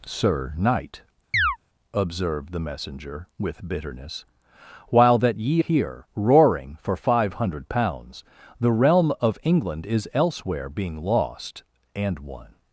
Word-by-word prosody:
"Sir 65 +3 -2
knight," 120 +8 -1 0.9
observed 85 -4 -3
the 85 -2 -4
messenger, 75 +2 -10
with - - -6
bitterness, 70 +6 -8 0.6
"while 120 0 +7
that 120 -1 +2
ye 145 +10 +1
here, 160 -3 0
roaring 105 - +5
for 95 - -3
five 115 -4 +1
hundred 90 - -5
pounds, 70 - -4 0.3
the 120 0 +2
realm 150 +7 +5
of 115 -3 +1
England 155 - 0
is 110 0 -2
elsewhere 140 - -1
being 85 +1 -6
lost 75 - -3 0.3
and 100 -6 -3
won." 70 -3 -15
100 Hz, 125 wpm, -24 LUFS, 75-120 Hz, 0.9 s, while